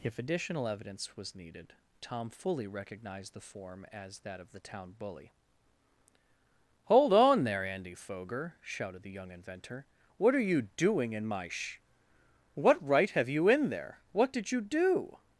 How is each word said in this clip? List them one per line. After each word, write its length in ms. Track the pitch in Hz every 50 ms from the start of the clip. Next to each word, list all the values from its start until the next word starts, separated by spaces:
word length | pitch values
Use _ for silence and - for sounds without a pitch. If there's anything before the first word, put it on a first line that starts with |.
If 160 | - 117 -
additional 500 | - 123 135 165 175 - - 175 151 123
evidence 480 | 113 107 101 107 104 98 98 - - -
was 200 | - 98 - -
needed 380 | 95 87 82 82 90 82 _ - _ _ _ _ _
Tom 280 | - - 123 120 117 110
fully 380 | - - - 190 180 135 107
recognized 680 | 98 101 101 98 - 107 104 117 101 95 98 95 - _
the 80 | 107
form 440 | - - - 101 95 90 92 95 92 -
as 280 | - 107 95 95 98 -
that 200 | _ 104 95 92
of 120 | 90 -
the 80 | - 98
town 340 | - - - 101 92 90 95
bully. 360 | _ 107 101 87 69 71 - _ _ _ _ _ _ _ _ _ _ _ _ _ _ _ _ _ _ _ _ _ _ _ _ _ _ _ _ _ _ _
"Hold 280 | - 214 254 294 254
on 320 | 185 208 247 277 277 220 139
there, 220 | 113 101 98 95
Andy 300 | 95 95 95 92 90 90
Foger!" 600 | - - - 101 92 92 92 117 127 160 170 - _
shouted 420 | - - - - 113 95 92 92
the 80 | - 98
young 200 | 95 95 92 90
inventor. 560 | 90 90 87 95 92 92 - - 123 131 - _ _ _ _ _ _ _
"What 160 | 180 233 262
are 60 | 285
you 220 | 226 190 180 143
doing 520 | 113 98 _ - 160 202 220 160 123 113 110
in 120 | 107 107
my 220 | 107 104 95 90 85
sh? 320 | - - - - - _ _ _ _ _ _ _ _ _ _ _ _ _ _ _ _
What 320 | 147 143 226 294 - 165
right 240 | 139 139 139 190 -
have 180 | - 156 120 120
you 200 | 143 151 165 196
in 220 | 254 302 285 180
there? 300 | 110 85 67 - - _ _ _
What 200 | - 190 247 262
did 200 | - 254 202 -
you 80 | 247 254
do?" 580 | 208 202 302 311 359 381 370 156 101 - - - _ _ _